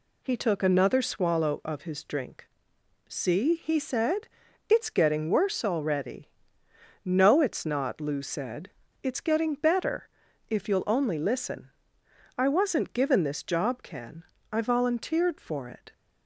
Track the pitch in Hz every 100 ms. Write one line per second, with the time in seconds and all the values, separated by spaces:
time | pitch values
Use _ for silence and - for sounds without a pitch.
0 | _ _ - 247 233 202 190 180 190 262
1 | 240 - 175 165 156 147 - 151 175 147
2 | - 143 127 - - _ _ _ _ _
3 | _ - 185 175 269 330 - 311 - 226
4 | 233 392 - _ _ _ _ 453 - -
5 | 156 151 156 226 392 - 208 170 151 147
6 | 131 - - _ _ _ _ _ - _
7 | 185 185 190 294 294 - 156 147 131 -
8 | 151 143 139 - 131 117 185 _ _ _
9 | 262 254 - 311 320 285 349 370 - -
10 | - _ _ _ _ 214 - 190 - 247
11 | 262 156 170 247 - 135 131 _ _ _
12 | _ _ - - 269 302 403 302 196 -
13 | 277 240 147 147 - 170 208 247 - 143
14 | 120 165 - _ _ 220 220 247 247 240
15 | - 330 349 302 - 147 123 - - _
16 | _ _